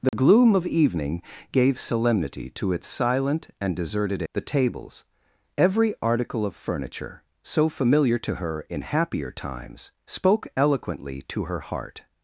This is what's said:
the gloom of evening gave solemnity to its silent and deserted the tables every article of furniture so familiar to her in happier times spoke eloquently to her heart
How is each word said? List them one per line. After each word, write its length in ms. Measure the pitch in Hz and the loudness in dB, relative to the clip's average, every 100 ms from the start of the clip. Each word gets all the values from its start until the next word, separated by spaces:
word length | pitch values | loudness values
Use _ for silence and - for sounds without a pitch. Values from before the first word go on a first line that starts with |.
the 200 | 127 110 | 0 2
gloom 320 | 131 226 240 | 6 8 6
of 100 | 190 | 4
evening 560 | 175 165 143 87 73 85 - - - | 0 2 2 2 -2 -4 -8 -20 -2
gave 280 | 131 127 123 | 2 2 0
solemnity 720 | - 117 120 110 71 - 62 | -4 0 2 2 0 -6 -10
to 180 | - 98 | -4 -2
its 140 | 87 - | -2 -4
silent 640 | - 123 131 139 160 - _ | -4 0 0 0 -2 -6 _
and 140 | 98 | -4
deserted 480 | 85 80 104 104 95 82 | -2 -2 -2 -2 -4 -4
the 100 | 101 | -6
tables 640 | - 143 127 73 55 - _ _ _ _ _ - | -2 0 0 -2 -12 -18 _ _ _ _ _ 2
every 360 | 190 202 226 - | 2 4 0 0
article 440 | 113 123 120 120 | 0 0 0 -2
of 100 | 104 | -4
furniture 680 | - - 82 65 - 58 - _ _ | -4 -4 -4 -4 -8 -12 -12 _ _
so 240 | - - 156 | -4 0 0
familiar 500 | - 123 147 135 117 | 2 2 4 4 0
to 160 | - | -2
her 260 | 82 87 80 - | -4 -4 -4 -6
in 120 | 82 | -8
happier 520 | 67 151 165 82 65 | -2 0 0 -2 -4
times 580 | - 69 64 57 57 - _ | -8 -8 -8 -10 -14 -20 _
spoke 420 | - - 185 214 - | -14 0 2 2 0
eloquently 680 | - 147 139 - 80 69 67 | 0 2 2 -2 -6 -6 -8
to 220 | - - | -6 -6
her 140 | 85 85 | -4 -4
heart 460 | - 76 53 - _ _ | -4 -6 -6 -14 _ _